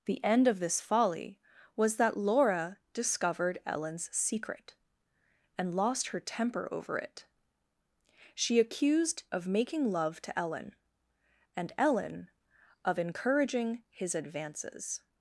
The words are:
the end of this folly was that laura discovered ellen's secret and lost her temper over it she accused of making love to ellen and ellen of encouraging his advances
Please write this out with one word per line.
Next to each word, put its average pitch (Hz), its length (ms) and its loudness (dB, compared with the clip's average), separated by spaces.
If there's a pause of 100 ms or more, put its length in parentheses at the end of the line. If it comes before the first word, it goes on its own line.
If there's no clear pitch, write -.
the - 180 -2
end 240 240 6
of 214 120 4
this 175 220 -2
folly 202 580 0 (360)
was 220 220 2
that 233 200 2
laura 202 600 2 (160)
discovered 180 720 -2
ellen's 160 460 -4
secret - 640 -4 (840)
and 180 180 -4
lost 220 320 0
her 185 120 -6
temper 233 520 -4
over - 260 -4
it - 280 -8 (1080)
she - 240 4
accused 294 720 2
of 180 160 -4
making 240 440 0
love 165 300 0
to - 160 -6
ellen 165 380 -6 (800)
and 175 220 -4
ellen 208 520 0 (540)
of 175 140 2
encouraging 240 920 0
his 180 260 -6
advances 151 880 -8 (180)